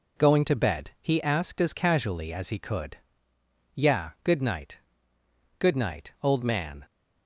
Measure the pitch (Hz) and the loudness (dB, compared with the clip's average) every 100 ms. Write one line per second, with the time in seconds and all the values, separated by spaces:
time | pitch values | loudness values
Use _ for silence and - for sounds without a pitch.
0 | _ _ 147 147 147 131 107 82 - _ | _ _ 6 6 4 2 2 0 -8 _
1 | - 160 147 151 180 - 170 - 180 160 | -2 -2 0 -2 -4 -2 -2 0 2 2
2 | 113 87 80 85 87 104 - 101 73 - | 0 -4 -6 -6 -6 -6 -4 -6 -6 -14
3 | _ _ _ _ _ _ _ - 147 113 | _ _ _ _ _ _ _ 0 2 2
4 | 78 _ - 160 127 82 71 - _ _ | -4 _ -2 0 0 -4 -10 -20 _ _
5 | _ _ _ _ _ _ 185 131 101 78 | _ _ _ _ _ _ 2 2 -4 -6
6 | - _ 139 139 120 107 78 71 - _ | -16 _ -2 0 0 -2 -4 -12 -18 _
7 | _ _ | _ _